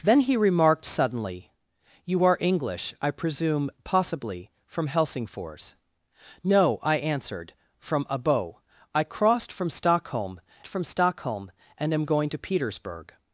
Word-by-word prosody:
Then 230 +7 +7
he 265 0 +2
remarked 165 -8 +5
suddenly 95 -7 -3 0.5
"You 180 0 +1
are 180 0 +7
English, 180 0 -1
I 145 - +2
presume 150 -1 -1
possibly 115 - -1 0.2
from 165 -2 -4
Helsingfors?" 125 - -3 0.7
"No," 195 -2 +5
I 155 +1 +3
answered. 140 - -4 0.2
"From 145 -3 -2
Abo. 135 - -1 0.3
I 155 - +4
crossed 225 +8 +2
from 180 -3 -3
Stockholm 120 - 0 0.3
from 190 -2 -4
Stockholm, 130 - -1 0.2
and 150 +2 -2
am 155 0 +1
going 150 0 +1
to 155 - -5
Petersburg." 110 - -5
155 Hz, 125 wpm, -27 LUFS, 125-180 Hz, 0.7 s, Then